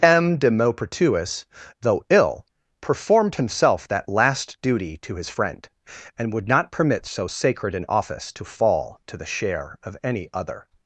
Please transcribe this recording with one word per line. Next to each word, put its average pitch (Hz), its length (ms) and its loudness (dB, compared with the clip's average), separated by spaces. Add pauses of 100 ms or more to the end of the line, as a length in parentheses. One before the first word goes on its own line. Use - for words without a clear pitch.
M. 170 340 6
de 135 120 4
Maupertuis, 113 960 0 (360)
though 107 280 2
ill, 131 360 4 (360)
performed 208 540 2
himself 120 540 2
that 98 180 -4
last 120 540 0
duty 95 360 -2
to - 180 -12
his 87 140 -10
friend, - 380 -6 (500)
and 113 160 -4
would 104 140 -6
not 139 240 0
permit 143 340 0
so 92 220 -6
sacred 104 480 -4
an 90 140 -6
office - 440 -4
to - 120 -14
fall 80 600 -2
to - 100 -14
the - 80 -12
share 76 580 -6
of 98 200 -12
any 113 300 -6
other. - 340 -10 (180)